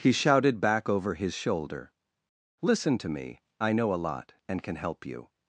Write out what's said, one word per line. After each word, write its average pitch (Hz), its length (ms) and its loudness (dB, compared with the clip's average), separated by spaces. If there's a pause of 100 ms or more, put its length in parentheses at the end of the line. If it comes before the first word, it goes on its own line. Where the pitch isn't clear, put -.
He 131 100 6
shouted 135 480 4
back 107 300 0
over 98 240 0
his 87 220 -4
shoulder. 76 580 -4 (680)
"Listen 170 380 2
to 90 100 -4
me 65 320 -8 (180)
I 110 140 2
know 110 200 2
a 87 60 -2
lot 76 320 -6 (160)
and 95 160 -4
can 85 120 -6
help 82 280 -6
you." 60 260 -12 (200)